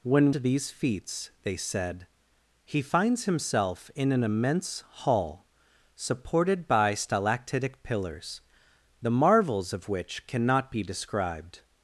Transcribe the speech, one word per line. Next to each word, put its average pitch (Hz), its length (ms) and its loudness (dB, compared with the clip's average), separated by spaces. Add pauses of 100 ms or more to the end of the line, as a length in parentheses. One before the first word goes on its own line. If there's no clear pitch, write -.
When 143 320 6
these 131 360 0
feats, - 600 -4 (120)
they 95 140 -4
said, 90 500 -6 (580)
he 147 160 -2
finds 214 440 0
himself 120 680 0
in 135 180 0
an 127 100 2
immense 117 680 0
hall, 90 580 -2 (480)
supported 170 720 -2
by 107 260 4
stalactitic 120 920 -2
pillars, 90 580 -6 (600)
the 117 100 -2
marvels 135 600 2
of 98 160 -8
which - 380 -6
cannot 131 440 0
be 107 120 -4
described. 87 800 -6 (220)